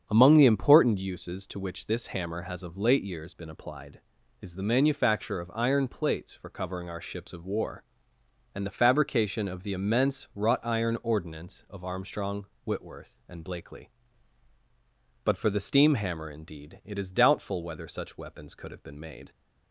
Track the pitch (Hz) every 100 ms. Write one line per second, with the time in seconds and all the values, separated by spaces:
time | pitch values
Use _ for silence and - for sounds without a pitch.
0 | _ 107 131 156 135 107 - 151 123 98
1 | 98 90 - 95 - 101 95 - - 117
2 | - 95 85 85 90 90 90 87 110 135
3 | 98 85 80 - 80 80 78 71 71 71
4 | _ _ _ _ 92 87 101 120 151 143
5 | 120 107 - 95 85 110 123 139 135 -
6 | 151 98 - - - - 90 90 87 85
7 | - 90 - 87 87 107 78 - _ _
8 | _ _ _ _ _ 101 95 - 120 135
9 | 143 123 104 - 101 90 95 92 101 117
10 | 139 135 - 101 110 127 117 113 117 117
11 | 117 110 85 80 90 - _ 90 90 92
12 | 95 - 101 101 98 _ - 104 87 69
13 | - _ - 87 85 87 - 64 62 _
14 | _ _ _ _ _ _ _ _ _ _
15 | _ _ - 98 110 101 - 139 151 127
16 | 98 82 78 76 80 76 73 - 98 101
17 | 95 92 123 151 - 92 85 80 82 -
18 | 87 - 76 - 73 - 80 - - 73
19 | 80 62 69 _ _ _ _